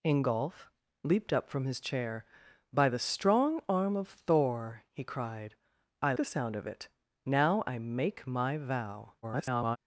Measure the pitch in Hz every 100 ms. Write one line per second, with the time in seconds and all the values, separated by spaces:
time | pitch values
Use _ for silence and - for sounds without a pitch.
0 | 165 143 131 113 147 - - _ _ _
1 | 147 202 - 135 - 139 131 127 - 135
2 | 117 113 - - - _ _ 131 139 123
3 | - - 196 226 285 320 - 185 196 202
4 | 196 - - 160 135 120 113 113 _ -
5 | 127 139 117 110 107 _ _ _ _ _
6 | 143 131 285 151 117 107 104 - - _
7 | _ _ - 139 151 208 - 123 117 120
8 | 160 - - 127 127 151 131 131 107 104
9 | 110 _ 113 127 - 120 117 117